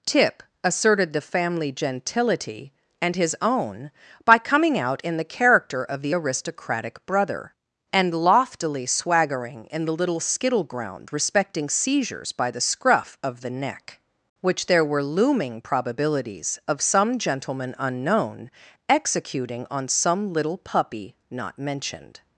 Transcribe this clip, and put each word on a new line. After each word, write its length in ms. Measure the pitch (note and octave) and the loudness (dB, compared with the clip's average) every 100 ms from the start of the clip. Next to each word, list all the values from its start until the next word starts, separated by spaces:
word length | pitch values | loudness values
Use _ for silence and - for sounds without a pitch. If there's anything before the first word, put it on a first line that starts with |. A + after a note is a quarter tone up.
Tip 380 | - D4 D#3 - - _ | 2 4 4 0 -20 _
asserted 500 | F3+ F3 A3 G#3 F3 | -2 2 4 4 2
the 80 | D3+ | -2
family 500 | - F3+ F3 E3+ D3 | -2 -2 0 0 -4
gentility, 1000 | C3 C#3+ B2+ - A#3 A#3+ F3+ - A2 C3 _ _ _ | -2 -4 -4 -4 0 0 0 -2 -12 -14 _ _ _
and 140 | F3 | -4
his 200 | F3+ E3 - | 0 -2 0
own, 480 | G#3+ B3+ B2 G2 C#3+ _ - - | 0 0 -2 -6 -12 _ -20 -2
by 120 | - A3+ | 6 6
coming 400 | - C#4+ E4 A#3 | 8 4 4 2
out 240 | B2 C3+ | 0 -2
in 140 | E3+ E3 | -2 -4
the 60 | |
character 600 | D#3+ - B3 A3 - C3 | -4 2 6 6 4 -6
of 180 | B2+ C#3 | -4 -4
the 140 | C#3+ | -2
aristocratic 920 | F3 D3 B2+ - - - A2+ A2+ - - | 0 0 -4 -6 -12 -4 -4 -4 -12 -2
brother, 480 | G3 G3 F2+ - _ _ _ _ | 0 0 -4 -8 _ _ _ _
and 200 | F#3+ F#3 | 2 2
loftily 720 | E3 E3+ A3 B3+ - D#3+ C#3+ | 4 6 6 4 -4 -4 -4
swaggering 800 | B2+ - F3 E3 D#3 C3+ A#2+ B2+ A2 | -4 -4 2 4 4 0 -6 -12 -8
in 180 | D#3+ | -4
the 100 | D#3+ | -2
little 240 | D#3+ F3+ E3 | 0 -2 -2
skittle 460 | - - B3+ A#3+ | -4 -2 0 0
ground 480 | D3+ B2 G#2+ F2+ - | -2 -6 -8 -10 -8
respecting 560 | D3 - - F#2+ E3 D3 | -4 0 0 0 -4 -4
seizures 640 | - - C#4 A#3+ D#2+ - | -2 0 0 -2 -8 -10
by 180 | - B2 | -4 -4
the 100 | B2 | -2
scruff 560 | - - B3+ F#3 - - | -4 0 2 2 0 -8
of 180 | C#3 A#2+ | -8 -6
the 100 | B2 | -10
neck, 500 | B2+ C3+ - - - _ _ _ _ | -6 -8 -8 -18 -20 _ _ _ _
which 260 | F#3 F3+ - | -2 -2 2
there 180 | E3+ | 2
were 180 | D3+ D3 | 4 0
looming 580 | C#3+ E3 B3+ C4+ C3 A2 | 0 2 2 2 -2 -8
probabilities 1000 | - C3 B2 A#2+ D3+ D3 A#2+ F#2 - - - | -2 -2 -2 -2 0 0 -4 -8 -8 -8 -6
of 140 | D3 | -2
some 380 | - G3 G#3+ B3 | 2 2 2 0
gentleman 560 | F3 C3+ - C3 B2+ - | -2 -2 -4 -6 -6 -4
unknown 720 | C3 B2+ C#3 G#3+ A#2+ A2 A2+ _ - _ - | -4 -2 0 0 0 -8 -16 _ -20 _ 0
executing 760 | D4 - F3 - C#3+ A#2+ A#2+ B2+ | 0 2 -4 -4 -6 -4 -8 -6
on 160 | C#3 C3 | -6 -4
some 460 | - F3 F3+ G#3 | 0 0 0 -2
little 240 | D#3+ D3+ F#3 | -2 -4 -6
puppy 580 | - F#3+ D3+ A2 G2+ _ _ | -2 -2 -2 -8 -14 _ _
not 260 | B2 G2 - | -8 -8 -8
mentioned. 640 | C#3+ C#3 - D2+ C2 - _ | -6 -6 -8 -12 -18 -20 _